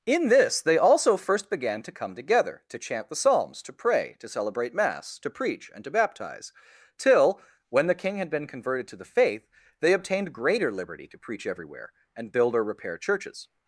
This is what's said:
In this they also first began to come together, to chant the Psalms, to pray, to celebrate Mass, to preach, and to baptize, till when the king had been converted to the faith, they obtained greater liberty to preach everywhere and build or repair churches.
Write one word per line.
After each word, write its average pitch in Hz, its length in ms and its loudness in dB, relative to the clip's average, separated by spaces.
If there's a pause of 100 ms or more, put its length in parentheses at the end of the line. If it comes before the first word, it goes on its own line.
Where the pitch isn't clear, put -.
In 294 220 2
this - 320 4
they 160 180 2
also 220 360 6
first 202 340 -2
began 113 340 -4
to - 80 -14
come 98 240 -10
together, 131 540 0
to 117 100 -12
chant 113 300 -8
the 156 60 -10
Psalms, 147 460 0
to - 120 -16
pray, 139 460 -2
to 113 80 -16
celebrate 113 460 -4
Mass, 151 460 -4
to 143 100 -6
preach, - 460 -6
and 107 80 -16
to 135 80 -12
baptize, 175 600 -4 (460)
till 190 420 4 (300)
when 135 160 2
the 175 100 2
king 190 220 -6
had 180 140 -6
been 147 160 -4
converted 127 400 -6
to - 80 -18
the 92 100 -16
faith, 127 420 0 (340)
they 165 120 4
obtained 190 400 -2
greater 147 380 0
liberty 82 360 -10
to - 100 -20
preach - 300 -10
everywhere 73 440 -10 (240)
and 113 160 -12
build 120 240 2
or 117 80 2
repair 98 340 -6
churches. - 520 -6 (200)